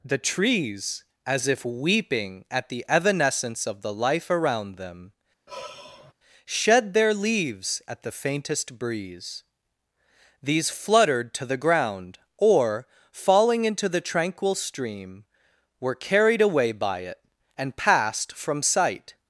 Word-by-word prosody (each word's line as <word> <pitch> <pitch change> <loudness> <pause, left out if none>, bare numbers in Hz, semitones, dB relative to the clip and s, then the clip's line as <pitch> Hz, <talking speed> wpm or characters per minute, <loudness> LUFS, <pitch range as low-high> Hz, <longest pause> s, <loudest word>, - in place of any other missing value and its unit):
The 140 0 -1
trees, 165 - -1 0.2
as 135 0 0
if 135 -3 0
weeping 120 - -1
at 130 0 -4
the 125 -2 -8
evanescence 150 - +1
of 100 -2 -7
the 105 - -6
life 125 - -1
around 115 - -1
them, 90 0 -15 1.3
shed 220 -3 +3
their 220 0 +5
leaves 190 - -2
at - - -12
the - - -7
faintest 140 -2 -4
breeze. 100 -7 -8 1.0
These 150 +3 +1
fluttered 200 - +3
to 135 - -5
the 135 +1 -3
ground, 110 - 0 0.2
or, 125 - +3 0.3
falling 225 +4 +4
into 210 -2 0
the 175 -1 -1
tranquil 185 +3 -2
stream, 105 - -7 0.6
were 130 0 -3
carried 215 +3 +4
away 195 - +3
by 100 -4 -4
it, 90 0 -12 0.4
and 135 -2 -6
passed 110 0 +2
from 145 -2 -5
sight. - - +1
135 Hz, 125 wpm, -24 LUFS, -, 1.3 s, their